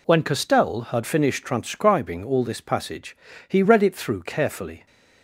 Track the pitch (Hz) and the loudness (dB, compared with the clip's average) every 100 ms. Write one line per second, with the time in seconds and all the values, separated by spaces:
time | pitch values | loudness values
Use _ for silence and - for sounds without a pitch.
0 | - 165 - 139 - 269 98 101 117 120 | 4 2 2 -4 2 2 2 -2 -4 -4
1 | - 156 143 - - 120 - - 208 185 | 0 2 2 0 -4 -6 -6 2 2 2
2 | 92 85 107 131 117 107 - 117 - 80 | -2 -8 -2 -2 -2 -6 -4 -4 -4 -12
3 | - - - - - 190 190 226 196 - | -14 -20 -20 -20 -2 0 4 4 4 -2
4 | - 98 - - 127 - 85 82 _ _ | -6 -6 -4 -4 -4 -4 -12 -12 _ _
5 | _ _ | _ _